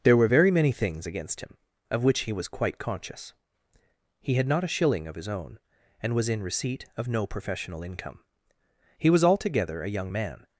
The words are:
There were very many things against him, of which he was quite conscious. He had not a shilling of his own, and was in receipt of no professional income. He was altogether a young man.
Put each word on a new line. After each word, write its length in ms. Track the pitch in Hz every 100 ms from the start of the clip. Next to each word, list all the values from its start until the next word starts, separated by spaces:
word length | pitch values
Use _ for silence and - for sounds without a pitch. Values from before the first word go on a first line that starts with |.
There 140 | 127 120
were 100 | 113
very 240 | 127 190
many 220 | 170 151
things 340 | - 98 78 85
against 360 | 90 78 -
him, 160 | - - _ _ _
of 140 | 117
which 160 | 127 127
he 120 | -
was 160 | 101 -
quite 300 | - 107 -
conscious. 560 | - 98 - - - _ _ _ _ _ _ _ _ _
He 160 | - 127
had 120 | 131
not 160 | 156
a 40 | 185
shilling 400 | - 160 95 80
of 80 | 80
his 120 | 92
own, 300 | 101 71 110 _ _ _ _
and 120 | 117
was 140 | 117 113
in 140 | 110
receipt 440 | 92 - 131 131 - -
of 120 | 120
no 180 | 113 101
professional 580 | 104 - 90 - 82
income. 360 | 85 92 - - _ _ _ _ _ _ _ _
He 120 | 160
was 160 | 170
altogether 580 | 170 196 202 127 82 82
a 60 | 90
young 240 | 101 92
man. 340 | 101 98 65 _